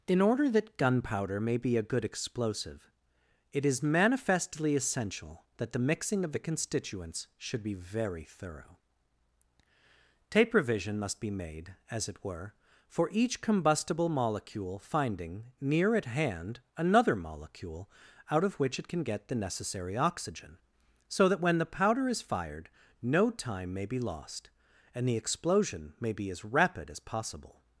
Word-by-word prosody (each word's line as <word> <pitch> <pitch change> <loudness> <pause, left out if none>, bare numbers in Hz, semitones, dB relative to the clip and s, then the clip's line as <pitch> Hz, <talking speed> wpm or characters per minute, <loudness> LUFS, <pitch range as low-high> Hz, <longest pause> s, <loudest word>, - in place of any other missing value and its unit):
In 185 -1 +5
order 250 +9 +5
that 220 -2 +1
gunpowder 115 -7 +1
may 115 +3 +1
be 120 0 +1
a 110 - +1
good 120 +2 -1
explosive 105 -8 -4 0.6
it 140 0 -1
is 135 -2 +2
manifestly 175 - +3
essential 110 - -2
that 120 - -6
the 130 - -1
mixing 165 - +1
of 170 - -4
the - - -3
constituents 145 - -4
should - - -5
be 105 0 -4
very 95 -2 -5
thorough; - - -15 1.5
tape 230 +2 +6
revision 110 - +2
must 100 -1 -3
be 110 - -5
made, 90 -2 -9
as 115 -3 -3
it - - -12
were, 100 +2 -9 0.3
for 170 0 0
each 240 +5 +1
combustible 170 -4 +3
molecule 105 - -3
finding 100 - -3
near 165 +11 +3
at 210 - +1
hand 120 - -3 0.2
another 210 +8 +6
molecule 80 +2 -11 0.4
out 155 +3 +3
of 200 -5 0
which 135 -2 0
it - - -9
can 175 -2 -3
get 105 -5 -5
the 135 - -3
necessary 95 -2 -4
oxygen, 170 +5 -2 0.5
so 195 - +5
that 195 -3 +1
when 175 -1 +4
the 165 - +2
powder 220 - +3
is 230 -3 0
fired 80 - -6 0.3
no 165 - +4
time 105 - -6
may 95 +1 -5
be 130 +6 -4
lost, 85 - -7 0.5
and 125 +1 -1
the 120 -2 +2
explosion 140 - +1
may 115 -2 -2
be 100 -2 -6
as 90 +2 -9
rapid 150 +11 +3
as - - -10
possible. 85 - -8
120 Hz, 155 wpm, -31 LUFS, -, 1.5 s, tape